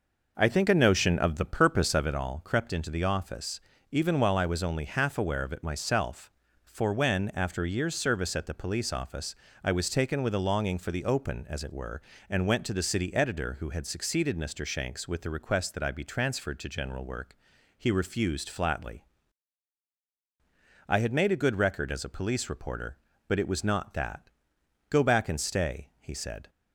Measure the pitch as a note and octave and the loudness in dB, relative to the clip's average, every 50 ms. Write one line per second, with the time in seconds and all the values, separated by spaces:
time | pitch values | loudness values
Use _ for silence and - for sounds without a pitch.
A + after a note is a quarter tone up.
0 | _ _ _ _ _ _ _ - G#2+ A#2 - F#3+ G3 G#3 G3 E3 C3 G#2+ F#2+ - | _ _ _ _ _ _ _ 2 2 4 6 4 6 6 8 8 8 8 8 8
1 | - F#2+ E2+ - - F2 D2+ D#2 F2+ - - - E3 E3 - G#2 D#2+ - - D#2+ | 6 4 4 4 4 2 2 0 -4 -4 4 6 6 6 6 4 2 4 2 2
2 | C#2+ D#2 C#2+ C#2 C2+ C2 C2 D2+ - - - A#2 A2 - F#2 E2+ - - D2+ E2+ | 2 2 -2 -2 -4 -4 -8 -10 -4 0 0 0 0 0 -4 -4 -2 -2 -2 0
3 | F2+ F#2+ G2 F#2+ F2+ - A1+ A#1 - - - - _ _ _ _ _ _ - C#3+ | 0 0 0 -2 -4 -6 -10 -10 -8 -10 -10 -10 _ _ _ _ _ _ -2 0
4 | D#3+ F3 E3 C#3+ A#2+ G2+ F#2+ F#2+ F2+ E2 E2+ E2+ F#2+ E2+ D#2+ D#2+ D2+ - - B2+ | 0 2 2 4 4 4 4 4 2 2 0 0 0 -2 -2 -2 -4 -4 -2 -2
5 | C3+ C#3+ - - G#2+ E2 C#2+ C2+ C2+ C2+ D2+ - - D#2+ D2 - - - A#2+ A2 | -2 -2 -2 -2 -2 -2 -2 -2 -4 -4 -6 -6 -6 -6 -6 -4 -2 0 0 0
6 | D2+ A#1+ - - - _ _ _ _ _ _ _ _ _ _ - A#2 G#2 G2+ A#2 | 0 -2 -6 -14 -20 _ _ _ _ _ _ _ _ _ _ -2 0 0 2 2
7 | C#3+ C3+ G#2 F#2 G2 - - - F#2 F2 - F2+ F2 F2 F#2 A#2 D3 E3 D#3+ - | 2 2 2 0 0 -2 -2 -2 -4 -2 -2 -2 -2 -2 -2 -2 -4 -4 -4 -2
8 | - C#3 A#2+ F#2 F#2 - - E2 - - D#2+ - - F2+ G2+ A#2+ A2+ - - B1+ | 0 0 0 0 -2 -2 -2 -4 -4 -4 -10 -8 -4 -4 -2 -2 -2 -2 -4 -4
9 | B1 - - C2+ - - - _ _ - - - - G2 F#2 F2+ F2+ - - C3+ | -6 -6 -8 -8 -8 -10 -12 _ _ -20 -20 -2 0 2 2 2 0 2 2 0
10 | C3 B2+ D3+ C#3 C3 A#2 G2+ G2 F#2 F#2+ G2 G#2+ A2 G2 F2+ F2+ - - F2 F2+ | 0 2 0 0 0 0 0 2 2 2 2 2 2 0 -2 -2 -4 -4 -4 -2
11 | D2+ A2+ C3 C#3 - - B1+ A#1 C2+ - D#2 D2 D2 C#2 - C2+ B1+ A1+ A#1 C#2 | 0 0 0 0 0 -4 -6 -6 -6 -8 -6 -6 -6 -8 -8 -8 -8 -8 -8 -10
12 | - - - - - - G2 F#2 F#2 G2 A2+ - - - G#2+ F#2 E2+ - - F#2+ | -14 -18 -20 -20 -8 -2 0 2 4 4 2 2 0 -2 -2 -2 -2 0 0 0
13 | F2+ C2+ - A#2 D3 C3 F2+ D#2 C2+ A#1+ C2 - E2 D2 - E2+ C#2+ - - E2+ | -2 0 0 0 0 0 -2 -4 -4 -4 -4 -6 -6 -4 -4 -6 -6 -6 -8 -8
14 | - - - D#3+ E3 D3 G2+ E2 D#2 C#2+ - - D2 - - - C2 B1+ - - | -6 -2 -2 0 0 0 0 -2 -4 -6 -6 -6 -6 -4 -4 -4 -4 -6 -8 -10
15 | - - F2 E2 - E2+ D#2 D#2 - - G#2+ F#2 E2+ - - - D2 C#2 C2+ E2+ | -6 -6 -6 -4 -4 -6 -6 -6 -2 0 0 0 0 -2 -6 -4 -4 -4 -4 -6
16 | - - - - B2 C3+ C3 - - D#2 C#2 C2 - - - - C2+ C2 C2 C2 | -10 -8 -4 -2 -2 -2 -4 -6 -6 -8 -8 -8 -10 -8 -6 -6 -6 -6 -6 -8
17 | B1+ C2 B1+ A#1+ - _ - _ _ _ _ _ _ _ _ _ - B2 G2+ F#2+ | -8 -8 -10 -10 -10 _ -18 _ _ _ _ _ _ _ _ _ 0 2 2 2
18 | F2+ - - A#2 A2 F2+ D2 C2+ - - - - F2+ E2 C#2+ - - A1+ A1+ - | 0 0 -2 0 0 0 0 -2 -6 -10 -4 -2 0 0 0 -2 -6 -12 -12 -14
19 | _ _ _ _ _ _ _ _ _ _ _ _ _ _ _ _ _ _ _ _ | _ _ _ _ _ _ _ _ _ _ _ _ _ _ _ _ _ _ _ _
20 | _ _ _ _ _ _ _ _ _ _ _ _ _ _ _ - _ - - G#2 | _ _ _ _ _ _ _ _ _ _ _ _ _ _ _ -20 _ 2 2 2
21 | A#2 A2+ A#2+ D3 F#3 G#3 G3 C#3 C#3+ C3+ A2 F#2+ G2+ G2 - - C#2 C#2 C#2+ C2+ | 4 2 2 2 2 2 2 4 2 2 4 4 2 2 2 0 -2 -2 -2 -4
22 | - C2 - - F#2+ G#2 B2 B2 - - D#2 - - - B1 A#1+ A#1 A#1 - _ | -4 -8 -6 -4 -2 0 0 -2 -2 -6 -8 -8 -6 -8 -6 -6 -8 -10 -10 _
23 | _ _ _ _ _ _ G2 F#2+ F2+ D2+ F#2+ - - G#2 G#2 G2 - - - - | _ _ _ _ _ _ 2 2 4 2 0 0 2 2 0 0 -2 -4 -4 -4
24 | C2 A1 G1+ - _ _ _ _ _ _ _ _ _ _ _ _ _ _ - D3 | -4 -4 -6 -12 _ _ _ _ _ _ _ _ _ _ _ _ _ _ 4 4
25 | C3+ C3 A#2+ A2+ G#2+ - E2 D2+ - - - G2 F2 D2 C2 - - _ _ _ | 6 6 4 4 4 0 -2 -2 -2 -2 0 0 0 0 -2 -8 -12 _ _ _
26 | _ - D2 - - - A1 - - - _ _ _ _ | _ -10 -10 -8 -8 -8 -10 -12 -14 -18 _ _ _ _